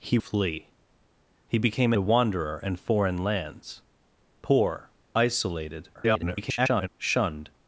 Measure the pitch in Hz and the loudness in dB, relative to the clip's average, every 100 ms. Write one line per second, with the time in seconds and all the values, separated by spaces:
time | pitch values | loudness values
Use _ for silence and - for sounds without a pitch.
0 | - 120 - 104 92 78 - _ _ _ | 2 0 2 0 0 -4 -12 _ _ _
1 | _ _ _ _ _ 113 110 117 123 110 | _ _ _ _ _ 0 0 2 2 2
2 | 95 117 117 92 76 76 98 90 - 107 | 4 2 2 0 -4 -4 -4 -4 0 2
3 | 98 90 95 104 78 - - - _ _ | 2 0 -2 -2 -6 -12 -18 -18 _ _
4 | _ _ _ _ - 139 98 82 - _ | _ _ _ _ 2 4 4 -2 -12 _
5 | _ 117 120 - 98 85 78 80 - - | _ 2 2 0 -4 -4 -6 -10 -14 -4
6 | 113 110 90 87 - - 127 117 92 _ | 0 0 -2 -4 -6 -2 0 0 -2 _
7 | - 131 95 76 76 _ | -2 0 0 -4 -14 _